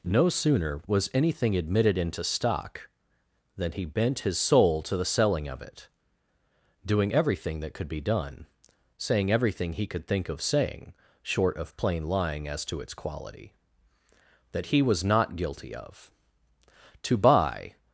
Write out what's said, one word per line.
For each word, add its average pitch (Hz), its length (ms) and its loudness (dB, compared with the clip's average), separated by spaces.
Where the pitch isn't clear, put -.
No 120 260 4
sooner 85 580 0
was 98 260 0
anything 131 420 2
admitted 92 420 2
into 85 260 -2
stock, - 680 -4
than 87 180 -2
he 95 120 -4
bent 113 340 0
his 95 200 -2
soul 90 440 6
to - 140 -2
the 90 80 0
selling 92 420 0
of 67 140 -10
it, - 280 -18
doing 104 300 2
everything 101 480 0
that 78 140 -6
could 78 160 -8
be 78 100 -4
done, 76 460 -4
saying 101 320 0
everything 101 440 0
he 101 140 -4
could - 200 -8
think 98 220 -2
of 78 120 -8
saying, - 520 -2
short 92 360 0
of 85 180 -8
plain 85 300 -2
lying 80 420 -2
as 73 180 -6
to 78 140 -6
its 64 160 -10
quality: - 600 -10
that 87 160 -4
he 143 160 4
was 95 200 2
not 107 320 2
guilty 73 380 -6
of. - 380 -16
To - 120 0
buy 82 600 4